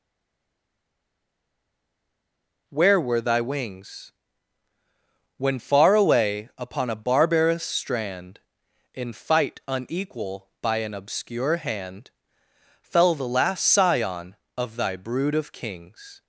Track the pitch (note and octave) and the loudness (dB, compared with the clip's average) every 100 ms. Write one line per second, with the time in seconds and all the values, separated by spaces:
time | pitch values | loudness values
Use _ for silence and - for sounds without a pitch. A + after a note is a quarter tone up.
0 | _ _ _ _ _ _ _ _ _ _ | _ _ _ _ _ _ _ _ _ _
1 | _ _ _ _ _ _ _ _ _ _ | _ _ _ _ _ _ _ _ _ _
2 | _ _ _ _ _ _ _ C#3+ F#3 G3 | _ _ _ _ _ _ _ 2 4 4
3 | B2+ A#2 A#2 A#2 A#2+ C#3+ A#2 F#2 - - | 2 0 2 0 0 -4 -6 -10 -16 -20
4 | - _ _ _ _ _ _ _ _ _ | -20 _ _ _ _ _ _ _ _ _
5 | _ _ _ _ C3+ C3 - C#3+ E3 G#3+ | _ _ _ _ -2 -2 2 4 6 6
6 | G3 B2+ G#2+ G#2 A2 - B2 D3 B2 G#2+ | 6 4 4 -2 -8 -14 -8 -4 -4 -4
7 | A2 C3 D#3+ E3 D#3+ E3 - - - A#2+ | 2 4 4 4 2 0 -4 -8 -4 -4
8 | G#2 F#2 F2+ G2 _ _ _ _ _ - | -4 -8 -12 -18 _ _ _ _ _ -8
9 | B2 A2+ - D#3+ C#3 - - C3 B2+ E3+ | -8 -8 0 0 0 -6 -6 -6 -4 -6
10 | G3 A#2+ G2 G2 _ _ A#2 A2+ G#2+ G#2 | -6 -6 -6 -8 _ _ -2 -2 -4 -6
11 | G2 - - A#2+ C3+ E3 D3 G#2+ F#2 F#2+ | -8 -12 -8 -4 -2 -2 -4 -6 -8 -12
12 | - _ _ _ _ _ _ _ _ E3+ | -18 _ _ _ _ _ _ _ _ 4
13 | F3+ D3+ B2 B2 D#3 F#3+ - - F#3 C#3 | 4 2 0 0 0 0 0 2 4 2
14 | G#2 F2+ F2+ - _ - A#2+ A2+ G#2 F#2+ | 0 -4 -10 -18 _ -6 -6 -4 -4 -4
15 | G#2 B2+ C#3 D3+ D3 - A#2 F2 E2+ - | -4 -2 0 -2 -4 -10 -10 -10 -14 -20
16 | - - | -20 -20